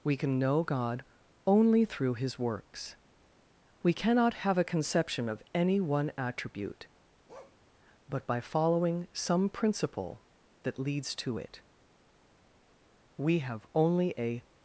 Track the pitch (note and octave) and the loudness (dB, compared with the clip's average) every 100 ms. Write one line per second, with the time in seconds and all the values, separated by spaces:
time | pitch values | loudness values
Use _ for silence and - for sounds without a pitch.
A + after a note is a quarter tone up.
0 | D3+ C#3 C#3 C3 C3 D3 E3 C3+ A#2+ B2 | 0 0 0 2 2 2 0 -2 -2 -4
1 | - _ _ _ - G3+ A3+ A3+ A3 - | -10 _ _ _ 4 6 8 6 2 2
2 | C3 A#2 C3 - A#2+ G2+ - - - - | 0 0 -4 -2 -2 -4 -8 -16 -16 -18
3 | _ _ _ _ _ _ _ _ F3+ E3 | _ _ _ _ _ _ _ _ -2 0
4 | G#3+ A#3+ A#3 - G3 F3+ E3+ E3+ D3+ E3+ | 2 4 2 0 0 0 0 0 0 0
5 | D#3+ - A#2 G#2+ - F3 F3+ G3 E3+ C#3+ | 0 -4 -4 -6 -4 0 2 2 2 0
6 | D3 - B2 - - G2 G2+ - - _ | -2 -4 -6 -6 -10 -8 -8 -8 -18 _
7 | _ _ _ - - _ _ _ - _ | _ _ _ -20 -20 _ _ _ -20 _
8 | - C#3 - A#2+ - D#3 D#3+ E3+ F3 E3+ | -8 -8 -2 -4 -2 0 2 2 0 -2
9 | F3 - - F3 G3 - A3 - D3 - | -6 -10 0 2 0 0 -2 0 -4 -4
10 | F2+ - _ _ _ _ C3 - C#3 C#3+ | -8 -12 _ _ _ _ -8 -4 -4 -4
11 | C3+ - - A2 - - _ _ _ _ | -6 -8 -6 -6 -8 -16 _ _ _ _
12 | _ _ _ _ _ _ _ _ _ _ | _ _ _ _ _ _ _ _ _ _
13 | _ - D3 E3+ B2+ A2 - D#3 E3 F3 | _ -4 0 0 -2 -8 -4 2 2 2
14 | F3+ - A#2 A#2+ - _ | 0 -2 -4 -4 -10 _